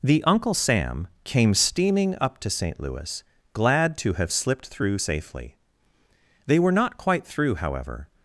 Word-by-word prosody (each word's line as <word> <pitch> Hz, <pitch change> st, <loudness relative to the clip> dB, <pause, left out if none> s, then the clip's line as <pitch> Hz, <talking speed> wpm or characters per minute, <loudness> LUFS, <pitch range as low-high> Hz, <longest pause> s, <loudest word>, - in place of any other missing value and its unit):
The 150 Hz, +3 st, +4 dB
"Uncle 220 Hz, +1 st, +3 dB
Sam" 85 Hz, -, 0 dB, 0.2 s
came 115 Hz, -6 st, +3 dB
steaming 190 Hz, -, +3 dB
up 130 Hz, 0 st, -2 dB
to 105 Hz, -, -6 dB
Saint 85 Hz, -3 st, -3 dB
Louis, 65 Hz, -4 st, -8 dB, 0.3 s
glad 155 Hz, +9 st, +2 dB
to -, -, -1 dB
have 85 Hz, -3 st, -3 dB
slipped 130 Hz, +9 st, 0 dB
through 100 Hz, 0 st, -3 dB
safely. 75 Hz, -10 st, -6 dB, 0.9 s
They 150 Hz, +4 st, +4 dB
were 180 Hz, +2 st, +4 dB
not 235 Hz, +6 st, +1 dB
quite 185 Hz, -2 st, 0 dB
through, 145 Hz, -5 st, -1 dB
however. 65 Hz, -7 st, -8 dB
130 Hz, 155 wpm, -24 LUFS, -, 0.9 s, The